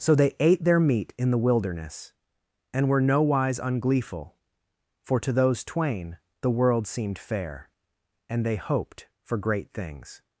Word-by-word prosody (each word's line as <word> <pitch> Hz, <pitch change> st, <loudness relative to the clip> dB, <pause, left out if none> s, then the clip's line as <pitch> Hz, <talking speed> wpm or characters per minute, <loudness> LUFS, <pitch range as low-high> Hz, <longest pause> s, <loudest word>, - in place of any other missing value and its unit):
So 155 Hz, -, +5 dB
they 145 Hz, -1 st, +4 dB
ate 165 Hz, +4 st, +5 dB
their 170 Hz, 0 st, +5 dB
meat 130 Hz, -, +1 dB
in 125 Hz, 0 st, +1 dB
the 125 Hz, -, +2 dB
wilderness, 95 Hz, -10 st, -1 dB, 0.6 s
and 135 Hz, +1 st, +1 dB
were 135 Hz, 0 st, +4 dB
nowise 135 Hz, -1 st, +2 dB
ungleeful, 125 Hz, -, -2 dB, 0.7 s
for 130 Hz, -2 st, 0 dB
to 130 Hz, -, -3 dB
those 130 Hz, -1 st, +2 dB
twain 105 Hz, -, -4 dB, 0.2 s
the 130 Hz, -, +1 dB
world 120 Hz, -2 st, +2 dB
seemed 100 Hz, -5 st, -5 dB
fair, 90 Hz, -, -7 dB, 0.6 s
and 120 Hz, 0 st, -2 dB
they 115 Hz, -1 st, -1 dB
hoped 95 Hz, -, -4 dB, 0.2 s
for 120 Hz, -, -4 dB
great 105 Hz, -1 st, -3 dB
things. 80 Hz, -, -11 dB
125 Hz, 150 wpm, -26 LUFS, 105-135 Hz, 0.7 s, So